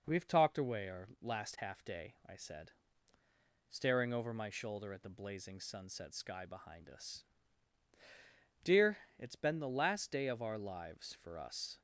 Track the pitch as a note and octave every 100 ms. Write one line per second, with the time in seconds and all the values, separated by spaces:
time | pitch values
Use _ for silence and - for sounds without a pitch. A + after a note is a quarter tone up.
0 | - E3+ - E3+ D#3 - C3 A2 G2 F#2
1 | F#2+ - A2+ A2+ G#2 - G#2 F#2+ - F2
2 | D#2+ - - F2+ - D#2 D#2+ _ _ _
3 | _ _ _ _ _ _ _ - C3 B2+
4 | A#2+ A#2+ A#2 A2+ G#2+ - A2+ G#2 G#2 F#2+
5 | G2+ F#2+ G2+ G2 F#2+ F#2+ - G2+ F#2+ -
6 | E2 - - F#2 F#2 F#2 - E2 D#2+ C2+
7 | - - - _ _ _ _ _ _ _
8 | - - - - _ _ - F#3+ G#3 G3+
9 | - - B2+ - D3+ D#3+ C#3 C3 E3 G3+
10 | - C#3 C3+ A#2 A2+ A2 G2+ F2+ E2 D#2+
11 | - - E2+ E2 B1+ - - -